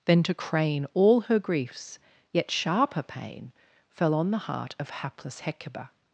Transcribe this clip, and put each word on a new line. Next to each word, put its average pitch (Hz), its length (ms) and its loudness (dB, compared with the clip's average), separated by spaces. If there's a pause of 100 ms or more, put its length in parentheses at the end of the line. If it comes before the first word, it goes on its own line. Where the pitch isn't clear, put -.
Then, 170 180 8
to 180 100 0
crane 151 600 -2
all 214 280 6
her 226 160 2
griefs, 160 600 -4 (320)
yet - 180 0
sharper 185 520 0
pain 123 500 -12 (380)
Fell 156 240 2
on 170 180 2
the 220 60 0
heart 127 420 -6
of 139 100 -6
hapless - 520 -10
Hecuba. 127 480 -8 (240)